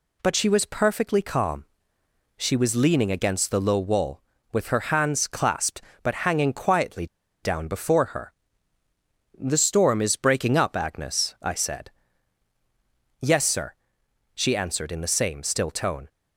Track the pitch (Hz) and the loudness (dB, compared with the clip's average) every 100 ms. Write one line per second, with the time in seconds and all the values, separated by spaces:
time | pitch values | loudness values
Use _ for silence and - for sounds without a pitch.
0 | _ _ 185 - 214 208 - - 214 - | _ _ -2 0 2 2 0 0 0 2
1 | 226 202 - 135 95 71 - _ _ _ | 0 0 0 -2 -2 -4 -12 _ _ _
2 | _ _ _ _ - 127 123 120 147 160 | _ _ _ _ -2 2 2 4 4 4
3 | 101 95 101 95 - 101 101 101 92 104 | 2 0 0 -2 0 0 2 0 2 0
4 | 73 69 _ _ _ 113 - 120 - 156 | 0 -8 _ _ _ -6 -2 -2 0 0
5 | 151 143 - - 123 80 - - - _ | 0 -2 -4 0 -2 0 -4 -6 -20 _
6 | - - 180 160 143 - - 185 - - | -4 -2 0 2 0 0 0 2 0 -6
7 | 85 _ _ _ - 82 80 98 - 160 | -10 _ _ _ -4 -2 -4 -6 2 2
8 | 131 - - _ _ _ _ _ _ _ | 2 -6 -12 _ _ _ _ _ _ _
9 | _ _ _ - 131 151 - 202 165 110 | _ _ _ -8 -2 2 2 4 4 4
10 | 107 - 131 131 117 147 131 95 80 - | 2 2 2 2 2 2 2 -2 -4 -6
11 | 67 - - - 92 85 - 80 - _ | -6 -2 -4 -4 -6 -4 -4 -6 -12 _
12 | _ _ _ _ _ _ _ _ _ _ | _ _ _ _ _ _ _ _ _ _
13 | _ _ 131 156 - - 69 _ _ _ | _ _ 2 2 2 -2 -6 _ _ _
14 | _ _ _ - - 110 92 - 76 82 | _ _ _ -4 0 0 -2 -4 -6 -6
15 | 85 - 104 71 - - 82 - 101 71 | -4 -2 -2 -4 -6 -4 -4 -2 -4 -6
16 | 73 _ _ | -12 _ _